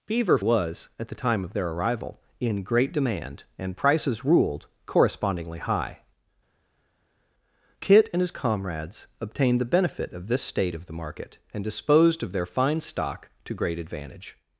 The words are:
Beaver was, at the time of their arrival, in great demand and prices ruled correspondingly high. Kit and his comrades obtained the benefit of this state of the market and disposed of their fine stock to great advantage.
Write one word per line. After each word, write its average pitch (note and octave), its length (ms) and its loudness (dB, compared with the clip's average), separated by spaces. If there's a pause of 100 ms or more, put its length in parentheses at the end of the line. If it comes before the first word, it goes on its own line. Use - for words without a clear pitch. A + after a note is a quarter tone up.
Beaver G3+ 320 4
was, G2 500 0 (100)
at A#2 80 -6
the - 80 -10
time A2+ 280 0
of F#2+ 100 -8
their F#2+ 160 -2
arrival, F#2 520 -4 (180)
in G#2 240 -2
great B2 300 2
demand G2+ 520 -2 (120)
and F#2 200 -6
prices C#3 480 0
ruled B2 420 2 (180)
correspondingly F2+ 760 0
high. F2+ 400 -4 (1800)
Kit G#3 320 6
and F3+ 100 0
his F3+ 100 -2
comrades F#2+ 760 -4 (120)
obtained B2 400 0
the B2 60 0
benefit E3+ 460 0
of F#2 160 -8
this A#2 140 0
state F#2 320 -2
of E2 120 -10
the D#2+ 80 -12
market D#2+ 440 -10 (140)
and G2+ 120 -6
disposed D#3+ 600 4
of F#2 80 -6
their F2+ 140 0
fine C#3+ 340 -2
stock - 500 -6 (140)
to A#2+ 100 -8
great F2 240 -2
advantage. D#2+ 600 -10 (220)